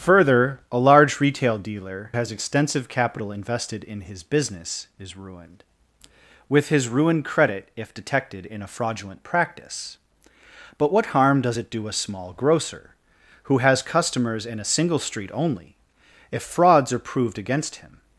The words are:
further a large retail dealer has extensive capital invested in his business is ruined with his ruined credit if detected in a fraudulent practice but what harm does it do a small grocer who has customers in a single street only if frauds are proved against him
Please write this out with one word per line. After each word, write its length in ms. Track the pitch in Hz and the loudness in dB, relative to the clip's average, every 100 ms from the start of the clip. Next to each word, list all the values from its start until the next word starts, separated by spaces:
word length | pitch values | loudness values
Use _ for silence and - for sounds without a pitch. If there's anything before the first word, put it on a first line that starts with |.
further 600 | 170 196 147 123 131 135 _ | 6 6 6 4 2 -2 _
a 80 | 123 | 2
large 400 | 131 147 147 - | 8 8 8 4
retail 400 | 143 135 127 107 | 0 2 0 0
dealer 540 | 101 104 95 95 107 | -6 -10 -10 -12 -6
has 200 | 120 113 | -4 -4
extensive 560 | 107 - 143 139 143 120 | -6 -2 -2 0 -2 -4
capital 420 | - 120 - 104 | -2 -2 -2 -10
invested 540 | 101 98 120 - 107 | -10 -6 -6 -6 -10
in 160 | - 104 | -10 -14
his 220 | 92 95 | -12 -16
business 640 | - 147 135 92 78 - - _ | -2 -2 -2 -8 -12 -12 -14 _
is 200 | 95 95 | -18 -16
ruined 460 | 95 90 82 92 _ _ _ _ - _ _ _ _ | -18 -18 -20 -20 _ _ _ _ -20 _ _ _ _
with 220 | 143 - | 2 4
his 180 | 151 120 | 0 2
ruined 380 | 123 165 160 139 | 0 2 0 0
credit 420 | - 143 98 - - | 2 2 0 -10 -14
if 160 | 107 | -12
detected 540 | - - 135 - 98 92 | -14 -4 -4 -4 -14 -12
in 160 | 107 | -12
a 60 | 98 | -12
fraudulent 540 | - 113 110 98 92 | -6 -6 -6 -12 -18
practice 760 | - 175 165 - - - - - _ _ _ _ _ - - _ | -4 -2 -2 -6 -16 -14 -14 -18 _ _ _ _ _ -20 -20 _
but 160 | 147 | 2
what 180 | 196 214 | 2 2
harm 300 | 147 135 139 | 4 4 4
does 160 | 123 117 | 2 -4
it 160 | 110 | -6
do 160 | 117 107 | -8 -6
a 40 | |
small 400 | - - 98 90 | -6 -8 -10 -12
grocer 560 | 87 135 160 - 80 - _ _ _ _ _ - | -2 2 2 0 -12 -20 _ _ _ _ _ 0
who 80 | 135 | 4
has 240 | 135 131 | 4 4
customers 640 | - 165 170 131 117 110 110 | 2 0 0 -2 -2 -4 -8
in 140 | 110 | -8
a 100 | 101 | -4
single 300 | - 170 156 | 0 0 -2
street 300 | - 113 98 | -4 -10 -8
only 400 | 117 165 104 76 _ _ _ _ _ _ | -4 -2 -4 -8 _ _ _ _ _ _
if 120 | 117 | -10
frauds 500 | - - 175 160 127 | -6 2 6 6 4
are 80 | 123 | -6
proved 360 | - 139 120 104 | -4 -2 -2 -4
against 380 | 98 139 151 - | -4 -4 -4 -12
him 140 | - - _ | -20 -20 _